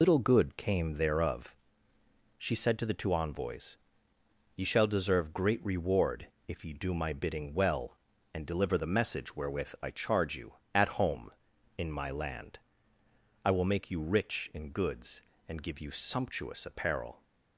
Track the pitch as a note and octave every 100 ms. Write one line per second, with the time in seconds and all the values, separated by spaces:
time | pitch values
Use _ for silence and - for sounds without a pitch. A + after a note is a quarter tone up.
0 | G#3+ D#3 A2 B2 D2 - - F#2 E2 D2+
1 | D#2 D#2 D#2+ A#1+ - - _ _ _ _
2 | _ _ _ _ - A2+ A#2+ A2+ A2 G#2
3 | G2+ E2+ D#2 D2 B1 A#1+ - - _ _
4 | _ _ _ _ _ - F#2+ A#2 G#2+ G2+
5 | F#2 F2+ D#2 D#2+ F#2+ A#2 G2+ F#2 E2+ F#2+
6 | D2+ B1+ - _ - - E2 D2 F#2 F2
7 | D#2+ D2 E2 D#2+ D2 D#2 F#2+ C#2+ A#1+ _
8 | _ _ _ E2 D2+ F2 G2 F#2 D#2+ G2+
9 | A#2 D#2+ - - C#2+ C#2+ C#2 - C2+ -
10 | - G#2 D#2 C#2 A1+ - _ G2 G2+ -
11 | F#2 C2 G#1+ - _ _ _ - E2 D2
12 | C#2 C#2+ D2+ B2+ - - _ _ _ _
13 | _ _ _ _ G2 F#2 F#2 G2 - F2
14 | D#2 G2+ - - - D#2 D2+ D2 F2 A#1+
15 | - - _ _ - E2 E2 D2+ D2+ -
16 | - B2+ B2+ - C2+ - - - F2 C#2
17 | A#1 - _ _ _